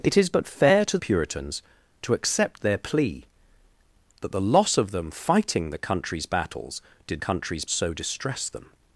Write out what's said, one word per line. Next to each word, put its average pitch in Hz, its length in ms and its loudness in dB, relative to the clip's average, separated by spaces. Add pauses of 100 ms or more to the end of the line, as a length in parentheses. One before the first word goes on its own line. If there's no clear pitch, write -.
It 156 140 4
is 190 120 6
but - 180 0
fair 196 380 4
to 196 140 0
Puritans 73 640 -2 (400)
to 120 100 0
accept - 480 0
their 104 160 2
plea 113 480 -2 (960)
that - 100 -8
the 95 100 -2
loss 143 360 4
of 104 140 2
them 82 200 -6
fighting 104 600 0
the 76 80 -6
country's 87 480 -4
battles 76 540 -4 (260)
did 80 160 -6
country's 85 520 -4
so 85 240 -2
distress - 560 -8
them. - 160 -14 (300)